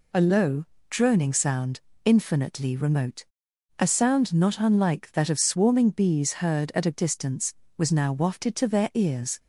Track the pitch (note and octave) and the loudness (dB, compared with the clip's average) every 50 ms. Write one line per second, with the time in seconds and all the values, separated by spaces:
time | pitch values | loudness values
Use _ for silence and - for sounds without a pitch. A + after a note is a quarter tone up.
0 | _ _ - F#3 F3 F3 F#3+ G#3+ G3+ C#3+ C3+ C#3+ D#3+ _ - - _ _ - - | _ _ 0 2 2 4 4 2 2 0 -2 -4 -6 _ -18 -20 _ _ -2 0
1 | A#3+ B3+ A#3+ F3+ D3 C3+ C3+ - - D3 C3+ B2+ B2+ B2+ C3 - _ - - - | 2 2 4 2 2 0 -2 -2 -2 -2 -2 -2 -4 -4 -6 -8 _ -20 -20 -2
2 | _ A3 A3+ A3 - - E3 C#3+ C3+ C3 - - C#3 C3 B2+ C3 D3 D3 D3+ C#3+ | _ 4 4 4 4 2 -2 -2 -2 -4 -6 -6 -4 -4 -2 -2 0 0 0 0
3 | C3 B2 - - - _ _ _ _ _ _ _ _ _ _ - F#3 F3 - - | -2 -4 -6 -12 -20 _ _ _ _ _ _ _ _ _ _ -2 -2 -2 0 0
4 | B3 B3 C4+ C#4 B3+ - E3+ E3 F3 G3+ G3+ - G#3+ A3+ G#3 G3+ G3+ F3+ D3 - | 2 2 2 0 0 0 2 2 2 0 0 0 0 2 2 2 2 2 0 -2
5 | - - _ D#3+ D3+ E3 D#3 - - - - F3+ G3 A#3 B3 B3+ A#3+ A3 - - | -6 -6 _ -2 0 0 0 -2 -2 -2 0 2 2 2 4 4 2 2 2 2
6 | G3 F#3 D#3+ D3 C#3+ - - - F3 E3+ D#3 D3 D3+ D3 - - F3 F3 D3+ - | 0 2 2 0 0 -2 -4 -4 -2 -2 0 -2 -2 -2 -4 -2 -2 -2 -2 -2
7 | F3 D#3 - - - C3+ C3 - - - - - - - _ - E3+ C#3+ D#3+ D3+ | -4 -4 -4 -4 -4 -6 -4 -4 -6 -8 -10 -12 -20 -20 _ -4 0 2 2 2
8 | C#3+ C#3 C#3 C3+ D#3+ F#3 F3+ - - A#3+ - - C4 A3 G#3+ G3+ G#3 - _ A#3 | 2 0 0 -2 -2 -2 -2 -4 -6 -6 -2 -2 -2 0 0 0 0 0 _ 0
9 | G#3 D#3+ C3 B2 A#2+ - - - _ | 0 0 0 -2 -6 -8 -8 -10 _